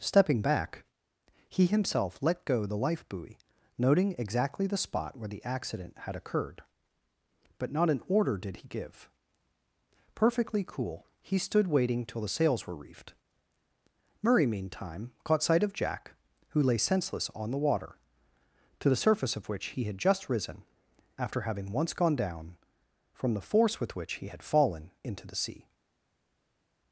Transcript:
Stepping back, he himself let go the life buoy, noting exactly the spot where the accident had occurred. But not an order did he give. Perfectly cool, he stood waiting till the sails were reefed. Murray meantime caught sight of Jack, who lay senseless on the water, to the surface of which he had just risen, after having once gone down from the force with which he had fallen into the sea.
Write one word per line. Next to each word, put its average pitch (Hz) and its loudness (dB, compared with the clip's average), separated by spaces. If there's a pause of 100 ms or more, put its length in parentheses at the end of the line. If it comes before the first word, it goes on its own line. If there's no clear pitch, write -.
Stepping 156 4
back, 110 0 (640)
he 185 4
himself 170 0
let 165 0
go 113 2
the 104 -2
life 151 -2
buoy, - -10 (400)
noting 160 4
exactly 120 -2
the 196 -2
spot - -4
where 110 -8
the 101 -8
accident 120 -6 (100)
had 95 -6
occurred. 90 -6 (960)
But 127 -4
not 160 2
an 135 2
order 175 2
did 95 -6
he - -18
give. 82 -8 (1040)
Perfectly 226 0
cool, 95 -6 (120)
he - -4
stood 208 2
waiting 127 2
till 117 -6
the 104 -4
sails 147 2
were 90 -6
reefed. - -16 (1080)
Murray 220 6
meantime 98 -4 (100)
caught 156 2
sight 170 4
of 196 -2
Jack, - -4 (380)
who 151 4
lay 123 4
senseless - 0
on 110 -4
the 135 -2
water, 139 0 (840)
to 139 4
the 123 2
surface 214 2
of - -8
which 101 -6
he 120 -4
had 104 -4
just 190 2
risen, 104 -2 (540)
after 110 -2
having 101 -4
once 151 0
gone 165 2
down 85 -4 (560)
from 123 0
the 101 -2
force 220 2
with 120 -4
which 85 -6
he 95 -10
had 87 -12
fallen 90 2 (120)
into 104 -8
the - -14
sea. - -8 (1200)